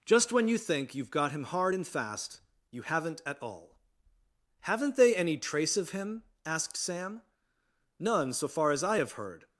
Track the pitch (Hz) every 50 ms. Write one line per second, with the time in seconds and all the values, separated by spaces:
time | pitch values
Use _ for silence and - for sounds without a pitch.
0 | _ - 220 233 233 - 233 247 226 220 233 220 - - 160 139 135 127 - 139
1 | 127 - - 151 147 143 143 151 131 - 170 180 185 185 185 185 175 - - 147
2 | 117 107 104 - - - - - _ _ _ _ _ _ - 123 113 - 156 165
3 | 160 165 160 - - 143 143 - 127 113 98 82 82 - _ _ _ _ _ _
4 | _ _ _ _ _ _ _ _ _ _ _ _ - 170 202 226 285 285 - -
5 | 247 240 220 180 175 170 156 - - - - 151 156 151 - 202 175 - - 196
6 | 196 208 220 226 - _ _ _ _ 156 160 160 - - - - - - 175 175
7 | 180 190 214 226 _ _ _ _ _ _ _ _ _ _ _ _ _ _ _ _
8 | 160 220 233 180 143 131 123 - 151 135 - 165 156 147 147 135 160 190 220 202
9 | 139 - - - 104 95 85 80 - _ _